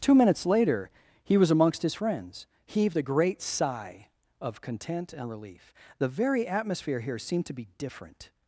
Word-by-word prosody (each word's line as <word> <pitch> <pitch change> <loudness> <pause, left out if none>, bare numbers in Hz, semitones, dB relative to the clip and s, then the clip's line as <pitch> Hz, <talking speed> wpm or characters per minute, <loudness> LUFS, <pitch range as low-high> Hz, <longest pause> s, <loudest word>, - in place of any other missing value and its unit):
Two 280 - +7
minutes 235 -11 +6
later 180 - +3 0.3
he 200 - +4
was 185 -4 +6
amongst 160 +1 +4
his 165 - +1
friends. 180 - -5 0.2
heaved 210 -5 0
a 155 - +2
great 155 +7 +1
sigh 105 - -4 0.3
of - - -8
content 170 +10 -7
and 125 -7 -9
relief. 105 -5 -15 0.2
The 135 - +1
very 235 - 0
atmosphere 180 - -3
here 115 0 -6
seemed 175 +7 -3
to 150 - -9
be 120 -4 -12
different. - - -12
160 Hz, 170 wpm, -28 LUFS, 120-195 Hz, 0.3 s, Two